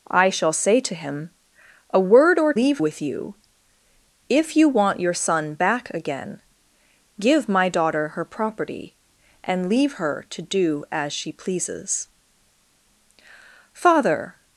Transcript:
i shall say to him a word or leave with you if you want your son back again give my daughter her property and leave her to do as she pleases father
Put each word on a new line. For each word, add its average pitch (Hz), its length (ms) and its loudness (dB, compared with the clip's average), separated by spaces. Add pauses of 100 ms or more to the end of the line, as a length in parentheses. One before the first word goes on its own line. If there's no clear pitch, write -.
i 185 200 4
shall 165 240 0
say 202 280 2
to 208 140 -8
him 151 360 -10 (600)
a 190 60 4
word 269 400 6
or 302 160 2
leave 269 260 2
with 156 240 -2
you - 320 -6 (920)
if 311 280 2
you 311 120 6
want 202 320 0
your 175 140 0
son 156 400 -2
back 202 360 -2
again 147 500 -8 (800)
give 247 280 2
my 185 200 2
daughter 160 400 0
her 165 160 -8
property - 720 -8 (500)
and 180 240 -2
leave 277 260 2
her 147 360 -4
to 175 120 -12
do 160 480 -2
as 147 220 -4
she - 200 -10
pleases - 760 -6 (1600)
father 233 640 0 (200)